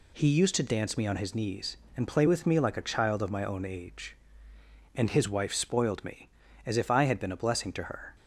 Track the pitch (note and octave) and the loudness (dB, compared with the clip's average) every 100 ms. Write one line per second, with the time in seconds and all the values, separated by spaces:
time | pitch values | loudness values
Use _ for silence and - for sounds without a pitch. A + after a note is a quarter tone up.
0 | - - D3+ D3 F#3+ - C3 A2 G#2+ - | -20 2 4 6 4 2 0 0 0 0
1 | G#2 F#2+ G2 A2+ G#2 G2 - - - - | 0 0 -2 -2 -4 -4 -10 -10 -14 -4
2 | A#2 - D3+ E3+ E3+ D#3+ A#2+ G2+ - - | 0 4 4 4 4 4 2 -2 -4 0
3 | A2 G#2+ G2 G2 G2+ G2 F#2+ F#2 F2 - | 0 0 -2 -2 -4 -4 -6 -8 -10 -14
4 | - - - - - - - - - - | -16 -18 -20 -20 -20 -20 -20 -20 -12 -2
5 | A2+ D3+ G#2 G2+ G2 - - A#2+ A#2 F#2+ | 2 2 2 -2 -2 -4 -2 0 0 -2
6 | - - - _ - - - A2+ - B2 | -8 -14 -20 _ -20 -14 -2 0 2 2
7 | C#3+ G2+ F#2+ F2+ A#2 A#2 F#2+ F2+ E2+ - | 4 0 -4 -2 -2 -2 -4 -8 -8 -10
8 | - - | -14 -20